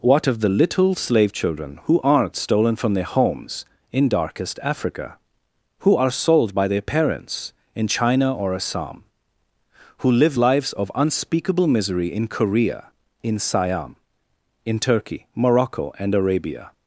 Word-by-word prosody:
What 135 +5 +4
of 125 -5 0
the 105 -2 +2
little 185 - +3
slave 110 - +2
children 75 -6 -5
who 165 +2 +3
aren't 140 +1 +3
stolen 110 +2 +1
from 110 -3 -1
their 95 - -1
homes - - -1 0.3
"in 135 +1 +2
darkest 80 -8 -3
Africa," - - -5 0.6
who - - +5
are 130 +1 +2
sold 125 - +2
by 95 0 +2
their 100 +1 -1
parents 155 +8 -2 0.2
in 110 -1 -1
China 130 +5 +2
or 95 -4 -3
Assam, 95 0 -6 0.9
who 130 - +2
live 135 +2 +3
lives 130 +3 +3
of 100 -1 -5
unspeakable 165 +5 0
misery 95 - 0
in 110 +2 -3
Korea, 110 0 -1 0.3
in 110 -2 -2
Siam, 90 -4 -2 0.7
in 110 -1 -2
Turkey, 115 -2 -1
Morocco, 125 +1 +1
and 100 +1 -3
Arabia? 95 -2 -1
115 Hz, 140 wpm, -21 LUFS, 100-135 Hz, 0.9 s, who